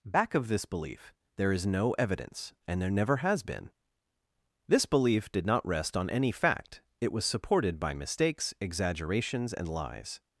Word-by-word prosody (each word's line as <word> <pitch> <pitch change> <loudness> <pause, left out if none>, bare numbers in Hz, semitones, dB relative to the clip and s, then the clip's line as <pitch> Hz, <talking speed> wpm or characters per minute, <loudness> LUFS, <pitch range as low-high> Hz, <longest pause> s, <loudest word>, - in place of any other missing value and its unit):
Back 210 +4 +2
of 145 -8 +1
this 105 -2 -1
belief 85 -6 -9 0.2
there 95 0 +2
is 95 0 0
no 100 +5 +2
evidence, - - -3
and 90 +2 -2
there 90 +1 -1
never 105 +8 +3
has 190 +8 +1
been. - - -9 1.0
This 270 - +6
belief 120 -8 +3
did 95 -4 -2
not 115 +4 +2
rest 85 -2 -2
on 90 -1 -1
any 125 +1 +2
fact. - - 0 0.2
It - - -1
was - - -1
supported 80 -2 +1
by 75 -3 -2
mistakes, 155 - 0
exaggerations 100 - -2
and 90 - -5
lies. 80 -4 -7
100 Hz, 165 wpm, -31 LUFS, 90-120 Hz, 1.0 s, This